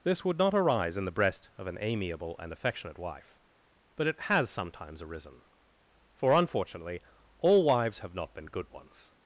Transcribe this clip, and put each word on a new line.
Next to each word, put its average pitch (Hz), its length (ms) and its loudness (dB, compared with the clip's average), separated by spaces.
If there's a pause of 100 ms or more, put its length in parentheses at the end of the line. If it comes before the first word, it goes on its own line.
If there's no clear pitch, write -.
This 180 220 0
would 175 140 0
not 190 160 4
arise 113 420 4
in 98 80 -2
the 92 60 -2
breast 95 460 0
of 95 100 -10
an 90 120 -8
amiable 87 600 -4
and 82 120 -10
affectionate 82 460 -6
wife, 85 420 -12 (560)
but 151 120 -2
it 156 140 -4
has 170 280 0
sometimes 80 500 -10
arisen; 78 440 -14 (720)
for, 135 180 4
unfortunately, 90 680 0 (360)
all 190 240 6
wives 120 380 4
have 90 160 -12
not 85 180 -6
been 78 140 -14
good - 240 -6
ones. - 420 -20 (120)